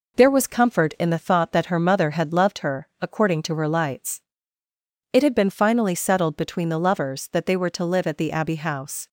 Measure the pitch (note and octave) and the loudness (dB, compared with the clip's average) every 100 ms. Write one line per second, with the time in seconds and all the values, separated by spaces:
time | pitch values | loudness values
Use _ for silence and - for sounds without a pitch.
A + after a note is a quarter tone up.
0 | _ - C4 C4+ - - A#3+ - D#3 - | _ 4 6 6 0 0 0 2 -2 0
1 | E3+ E3 - F3+ E3 E3+ E3+ F3 F3 G3 | -2 0 0 0 2 -2 0 0 2 2
2 | D#3 D3+ D3+ E3+ G3 - D3+ C3+ - _ | 0 -2 -2 2 0 0 -6 -6 -10 _
3 | E3 - G#3 D#3+ D#3 D#3+ D3+ E3 D3+ B2+ | -10 -2 0 0 -4 -4 -2 0 -2 -6
4 | - - _ _ _ _ _ _ _ _ | -10 -12 _ _ _ _ _ _ _ _
5 | _ B3+ D4 A#3 G3 - G#3 A#3 G#3 F3 | _ 2 4 2 0 2 2 2 0 -2
6 | - F#3+ E3 D3 D#3+ - E3 D#3+ F3+ - | 0 2 0 -2 -6 -4 -2 0 0 0
7 | C#3 C3+ - F3 E3 F#3 F3 - E3+ F#3 | -4 -8 -4 -4 0 0 -2 -4 -2 0
8 | E3+ D3+ D#3+ D#3+ D#3+ D#3+ D#3+ C#3+ C3 - | -2 -4 -4 -2 -4 -4 -4 -6 -8 -12
9 | - | -12